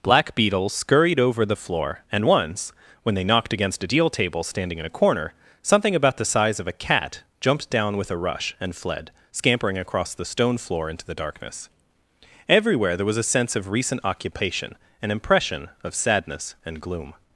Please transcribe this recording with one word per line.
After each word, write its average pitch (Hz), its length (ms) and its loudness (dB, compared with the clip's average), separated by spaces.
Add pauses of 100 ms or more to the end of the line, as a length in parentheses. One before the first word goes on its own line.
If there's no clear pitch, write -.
Black 127 300 4
beetles 98 400 2
scurried 160 460 2
over 117 260 2
the 104 100 0
floor, 80 560 -4
and 104 140 0
once, 117 480 0 (300)
when 113 100 0
they 95 100 0
knocked 113 300 2
against 98 300 -2
a 92 40 -4
deal 156 220 2
table 85 340 -2
standing 90 360 -6
in 80 60 -6
a - 120 -10
corner, 110 360 2 (280)
something 208 320 4
about 143 240 2
the 110 80 -2
size 107 340 2
of 90 80 -6
a 87 60 -4
cat - 480 -2 (180)
jumped 143 300 0
down 107 280 0
with 98 120 -4
a 92 80 -2
rush 85 420 -4
and 90 160 -6
fled, 80 360 -8 (200)
scampering 113 460 0
across 92 380 -4
the 90 100 -6
stone 123 320 0
floor 82 320 -4
into 80 160 -12
the 87 80 -10
darkness. - 560 -10 (800)
Everywhere 156 480 4
there 101 80 0
was 107 120 2
a 117 60 0
sense 120 320 0
of 98 140 -2
recent 120 340 -2
occupation, - 720 -4 (280)
an 104 80 -2
impression 104 580 0 (140)
of 85 100 -8
sadness 95 640 -2 (100)
and 80 160 -8
gloom. 80 320 -8 (220)